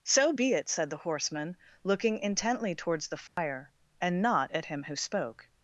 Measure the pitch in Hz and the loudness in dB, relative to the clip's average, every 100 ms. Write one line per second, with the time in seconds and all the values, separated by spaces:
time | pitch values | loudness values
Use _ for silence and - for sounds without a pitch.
0 | - 269 294 294 262 180 - - 151 151 | 4 4 6 4 2 2 0 -2 -2 -2
1 | 175 151 - 151 156 180 - - 190 196 | -2 -2 -2 -4 -6 -8 -18 -6 0 2
2 | 233 214 202 196 220 240 220 165 - 160 | 2 0 0 0 0 0 -2 -2 -2 -2
3 | - - - - 156 131 131 _ _ _ | -2 -10 -8 -4 -4 -4 -12 _ _ _
4 | 180 180 226 180 135 170 - 147 139 143 | 0 2 2 2 0 -4 -4 -8 -6 -6
5 | - 202 123 113 - _ | -2 -2 -2 -8 -20 _